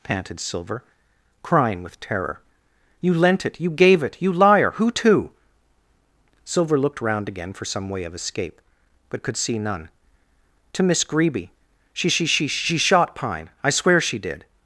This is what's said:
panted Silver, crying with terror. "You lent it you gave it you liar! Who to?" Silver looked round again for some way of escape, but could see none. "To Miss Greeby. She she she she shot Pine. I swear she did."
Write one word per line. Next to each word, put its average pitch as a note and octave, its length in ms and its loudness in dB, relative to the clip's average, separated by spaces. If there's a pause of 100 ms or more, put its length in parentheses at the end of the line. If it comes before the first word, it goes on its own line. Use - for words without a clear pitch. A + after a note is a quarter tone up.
panted F#2 360 -8
Silver, G2 440 -8 (600)
crying A2+ 400 0
with - 160 -16
terror. F2+ 420 -6 (600)
"You F3 120 2
lent F3+ 320 4
it - 140 -6
you F3 100 -4
gave F3+ 320 6
it B2 180 -6
you F3+ 140 0
liar! F#3 380 6
Who A3+ 200 0
to?" G#3 400 2 (1120)
Silver D#3 360 0
looked C#3+ 220 -2
round G#2+ 280 -2
again G2 240 -10
for - 120 -10
some G2 220 -6
way F#2+ 160 -4
of E2+ 120 -10
escape, - 460 -8 (480)
but C3 120 -8
could A#2+ 160 -6
see A2+ 220 -4
none. G2 300 -6 (840)
"To - 80 -2
Miss F3+ 220 2
Greeby. D3 480 -2 (420)
She - 160 -2
she E3 160 0
she D3+ 220 0
she - 320 -4
shot F3 340 2
Pine. F2 380 -8 (120)
I C#3 60 2
swear F3 320 2
she - 160 -6
did." E2+ 280 -8 (200)